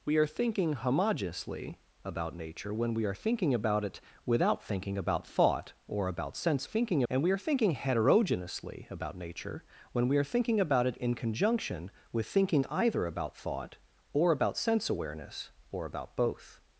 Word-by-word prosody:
We 150 Hz, +1 st, +2 dB
are 155 Hz, -, +7 dB
thinking 180 Hz, +1 st, 0 dB
'homogeneously' 130 Hz, -, -1 dB, 0.3 s
about -, -, -4 dB
nature 85 Hz, +5 st, -7 dB
when 115 Hz, +1 st, 0 dB
we 110 Hz, -1 st, 0 dB
are 100 Hz, -, 0 dB
thinking 190 Hz, -, +1 dB
about 105 Hz, -2 st, +1 dB
it 100 Hz, -, -7 dB, 0.2 s
without 120 Hz, -1 st, +3 dB
thinking 100 Hz, -1 st, -3 dB
about 95 Hz, -, -1 dB
thought -, -, +2 dB
or 100 Hz, -2 st, -1 dB
about 95 Hz, -, -4 dB
sense 145 Hz, -5 st, +1 dB
thinking, 195 Hz, -, +1 dB
and 130 Hz, +4 st, +1 dB
we 180 Hz, -, +4 dB
are 195 Hz, -, +2 dB
thinking 235 Hz, -, +2 dB
'heterogeneously' 130 Hz, -, +2 dB
about -, -, -6 dB
nature 85 Hz, -2 st, -8 dB, 0.3 s
when 120 Hz, +1 st, +2 dB
we 145 Hz, -, +4 dB
are 145 Hz, +7 st, 0 dB
thinking 230 Hz, -3 st, +3 dB
about 135 Hz, -9 st, +3 dB
it 125 Hz, -, -1 dB
in 120 Hz, 0 st, 0 dB
conjunction 115 Hz, -, -1 dB, 0.2 s
with 115 Hz, -2 st, -1 dB
thinking 185 Hz, -8 st, +3 dB
either 235 Hz, -, +2 dB
about 85 Hz, -, -5 dB
thought -, -, -6 dB, 0.3 s
or 165 Hz, +4 st, +5 dB
about 150 Hz, -, +1 dB
sense 225 Hz, -2 st, +2 dB
awareness 75 Hz, -1 st, -5 dB, 0.2 s
or -, -, -4 dB
about -, -, -9 dB
both. -, -, -1 dB
130 Hz, 170 wpm, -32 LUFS, -, 0.3 s, are